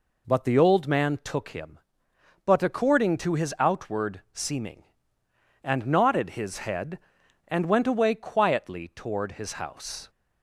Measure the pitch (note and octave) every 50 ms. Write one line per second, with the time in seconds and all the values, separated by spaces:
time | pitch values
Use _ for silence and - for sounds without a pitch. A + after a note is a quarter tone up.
0 | _ _ _ _ _ A2+ B2+ B2+ _ B2+ A#2+ C3+ D#3+ F3+ F#3+ F#3+ D3 C#3+ D3 C#3
1 | D3 D3 D3 C3+ _ - - C#3+ - - - E2+ D#2 D#2 D#2 - _ _ _ _
2 | _ _ _ _ _ _ _ _ _ - F#3+ - F3+ F3 - - A#3+ C4+ D4 C#4
3 | A#3 F#3 E3 D3 - E3+ E3 D3 E3 D3 - - C3 D#3+ F#3+ G3 - - G#2+ G#2+
4 | G#2+ G#2 F#2 F#2+ _ _ _ - - - D3 C3+ A2+ F#2 D2 - _ _ _ _
5 | _ _ _ _ _ _ _ _ _ _ _ _ - C#3 C3+ C3 G#2+ B2+ D3+ E3+
6 | A3+ C4 A#3+ E3 A2+ F2 - A#2+ A2 F#2+ - - - A2+ G2 F2 G2 D#3 F#3 -
7 | _ _ _ _ _ _ _ _ _ _ D#3+ F3 F3 E3 G3+ A#3 A#3+ B3 B3+ G#3+
8 | A3+ A3 A3 - - - - A3 G#3 F#3 C#3 A#2 _ - F#2 F2 E2+ E2 _ -
9 | - A#2+ G#2 G2+ G2+ G2 F2+ - G#2+ - - - E2 D2 B1 - - - - -
10 | - _ _ _ _ _ _ _